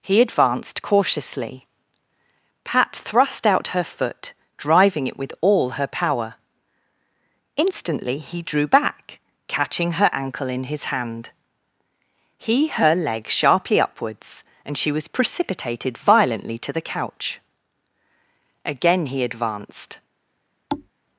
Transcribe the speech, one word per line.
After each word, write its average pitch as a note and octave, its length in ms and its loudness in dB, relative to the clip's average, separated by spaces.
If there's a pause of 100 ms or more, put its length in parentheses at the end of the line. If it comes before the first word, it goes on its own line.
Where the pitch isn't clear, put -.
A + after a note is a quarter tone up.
He G3 180 2
advanced C3+ 640 2
cautiously; C#3 840 -2 (960)
Pat - 320 0
thrust - 500 0
out G3 300 2
her F3+ 80 0
foot, - 500 -6 (240)
driving D#3+ 500 4
it - 100 -6
with C3 240 -8
all E3 300 4
her C#3 160 -2
power. B2 480 -2 (1200)
Instantly E3+ 600 -2
he E3+ 240 -8
drew D3+ 260 0
back, - 520 0 (300)
catching E3+ 440 -2
her F3 200 2
ankle C3+ 360 -6
in B2+ 160 -4
his C#3+ 200 -6
hand. A#2 460 -6 (1040)
He C4 300 0
her D#3+ 280 4
leg A#2 320 -2
sharply E3+ 540 2
upwards, - 640 -6 (180)
and C#3+ 140 -4
she - 140 0
was D3+ 180 -4
precipitated C3 880 -4
violently B2+ 640 4
to - 120 -8
the D#3+ 100 -4
couch. - 600 -8 (1200)
Again E3+ 420 2
he B2+ 180 -2
advanced. A2+ 720 -6 (1200)